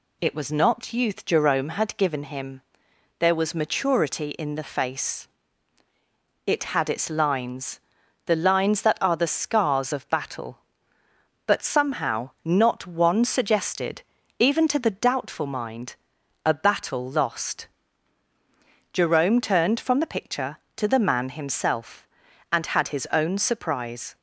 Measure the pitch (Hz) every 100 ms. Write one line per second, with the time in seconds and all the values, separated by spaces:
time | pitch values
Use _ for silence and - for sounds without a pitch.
0 | _ _ 165 156 135 151 185 - - 233
1 | 240 - - 165 147 135 143 165 214 -
2 | 185 151 143 143 135 131 _ _ _ _
3 | _ _ 170 165 160 165 151 - 277 254
4 | 151 - 147 - 151 147 151 - 127 135
5 | - - - _ _ _ _ _ _ _
6 | _ _ _ _ - 175 - 180 156 -
7 | - 156 151 135 123 127 - - _ _
8 | _ _ - 160 180 190 196 208 220 -
9 | 190 160 165 - - 226 165 135 135 143
10 | _ 156 135 - 123 127 _ _ _ _
11 | _ _ _ _ - - - 302 285 226
12 | 147 110 131 _ 160 185 226 - 180 165
13 | 170 202 240 - 208 208 - - 123 -
14 | _ _ _ _ 262 285 320 294 233 190
15 | 240 269 - - 143 135 113 113 123 -
16 | _ _ _ _ 160 151 202 208 - 127
17 | 127 147 127 - - - - _ _ _
18 | _ _ _ _ _ _ _ _ _ -
19 | 170 160 175 240 - 185 170 226 - 254
20 | 320 - _ - 135 151 _ - 208 262
21 | 190 123 127 135 143 - 170 120 - -
22 | _ _ _ _ _ 170 160 180 - 139
23 | - 160 156 196 - 156 - 135 120 120
24 | - -